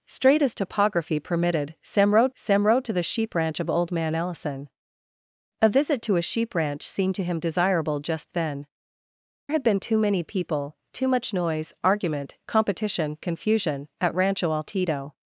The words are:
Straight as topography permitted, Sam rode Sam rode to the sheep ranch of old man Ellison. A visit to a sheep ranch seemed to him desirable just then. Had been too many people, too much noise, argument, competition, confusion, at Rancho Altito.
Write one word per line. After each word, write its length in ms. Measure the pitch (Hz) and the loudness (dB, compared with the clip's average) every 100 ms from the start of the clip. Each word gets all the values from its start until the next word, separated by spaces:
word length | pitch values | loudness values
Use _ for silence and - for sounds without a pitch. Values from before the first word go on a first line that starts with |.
Straight 360 | - - 262 302 | -12 2 4 4
as 140 | 277 | 2
topography 640 | - 190 - 208 180 - 151 | 0 -4 0 2 0 -2 -4
permitted, 560 | - 170 175 170 143 - | 0 0 2 0 -4 -10
Sam 320 | - - 202 | -2 2 4
rode 200 | 208 262 | 4 2
Sam 320 | - - 202 208 | -2 0 2 4
rode 200 | 240 | 2
to 80 | 254 | 2
the 100 | 180 | -2
sheep 320 | 170 - 220 | 0 -2 -2
ranch 240 | 170 160 151 | 0 -2 -2
of 100 | 160 | 0
old 220 | 160 175 | 0 0
man 240 | 170 160 | -2 -2
Ellison. 540 | 165 175 170 151 135 147 _ _ _ _ _ _ _ _ _ | -2 -4 -4 -6 -6 -12 _ _ _ _ _ _ _ _ _
A 80 | 220 | 2
visit 340 | 240 302 254 | 4 2 -2
to 140 | - 180 | 2 0
a 60 | |
sheep 320 | 170 226 226 | 0 -2 -2
ranch 280 | 175 151 147 | -2 -2 -4
seemed 320 | - - 185 190 | -4 -2 -2 -2
to 60 | |
him 160 | 175 165 | -2 -2
desirable 640 | 165 160 185 180 156 147 | -2 0 0 0 0 -4
just 320 | 147 160 - | -4 -6 -4
then. 340 | 175 160 143 147 _ _ _ _ _ _ _ - | -4 -4 -6 -12 _ _ _ _ _ _ _ -4
Had 140 | 302 | 0
been 180 | 240 202 | 2 2
too 180 | - 220 | 2 0
many 240 | 214 190 | 2 0
people, 540 | 165 190 170 147 143 - _ | -2 -4 -2 -4 -4 -12 _
too 160 | - 262 | -4 0
much 240 | 254 - | 0 0
noise, 400 | 190 170 156 156 - | -2 0 -2 -6 -2
argument, 520 | 185 208 175 147 139 - - | 0 2 0 -2 -6 -14 -2
competition, 720 | 220 214 185 208 - 151 151 | 0 0 -2 -2 -2 -2 -4
confusion, 680 | - 170 - 220 175 139 147 _ | -6 -2 0 2 0 -4 -8 _
at 140 | 175 | -2
Rancho 360 | 175 190 196 170 | 0 0 0 0
Altito. 600 | 156 151 190 180 143 143 _ _ | -2 -2 -2 -2 -2 -6 _ _